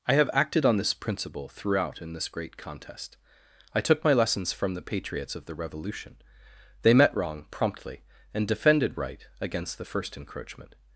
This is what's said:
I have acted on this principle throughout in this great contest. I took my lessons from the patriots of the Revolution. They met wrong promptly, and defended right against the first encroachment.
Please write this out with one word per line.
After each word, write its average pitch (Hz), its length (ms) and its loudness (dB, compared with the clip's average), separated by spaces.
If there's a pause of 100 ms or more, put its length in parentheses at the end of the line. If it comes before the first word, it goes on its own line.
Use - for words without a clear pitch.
I 127 60 4
have 143 200 4
acted 151 320 2
on 113 120 6
this - 180 -2
principle 76 520 -6
throughout 92 540 -2
in 82 120 -8
this 80 140 -6
great - 300 -10
contest. - 600 -14 (560)
I 113 80 0
took - 220 2
my 151 100 6
lessons 110 400 2
from 95 200 -2
the 90 80 -4
patriots 82 540 -6
of 76 100 -12
the 80 100 -8
Revolution. 80 600 -8 (680)
They 113 100 8
met 131 220 8
wrong 78 360 -4
promptly, - 520 -4 (300)
and 107 140 0
defended 113 500 2
right 69 300 -6 (140)
against 87 360 -6
the 104 80 -10
first - 340 -6
encroachment. - 580 -14 (220)